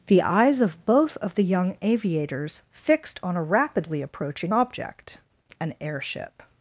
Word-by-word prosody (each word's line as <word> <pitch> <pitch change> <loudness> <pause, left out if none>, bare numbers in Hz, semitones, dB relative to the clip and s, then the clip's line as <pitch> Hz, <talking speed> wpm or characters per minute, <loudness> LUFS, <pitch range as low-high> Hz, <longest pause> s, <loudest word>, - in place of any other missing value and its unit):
The 190 -3 +7
eyes 255 +8 +4
of 170 -7 0
both 290 +7 +4
of 205 -4 -6
the 205 - +3
young 185 0 +1
aviators 160 - -1
fixed 310 0 0
on 180 -1 -3
a 175 - -1
rapidly 175 - 0
approaching 145 +6 -5
object 245 +3 -2 0.4
an 160 -2 -5
airship. 150 -2 -7
185 Hz, 145 wpm, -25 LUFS, 155-225 Hz, 0.4 s, The